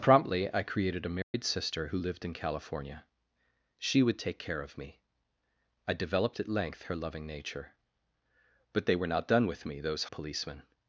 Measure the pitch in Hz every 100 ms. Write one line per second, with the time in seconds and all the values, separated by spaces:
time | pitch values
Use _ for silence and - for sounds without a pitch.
0 | - 135 - 92 95 101 98 104 95 87
1 | 87 90 - - - 92 - - 76 92
2 | 87 87 87 82 82 76 - 76 69 73
3 | - _ _ _ _ _ _ _ - 139
4 | 123 110 92 - - 78 71 - 69 -
5 | _ _ _ _ _ _ _ _ - 87
6 | 87 95 113 - 104 107 82 - - 85
7 | 80 78 78 73 - 69 67 _ _ _
8 | _ _ _ _ _ _ _ 104 - 90
9 | 87 82 - 117 107 78 82 71 78 78
10 | - - 76 73 - 73 - _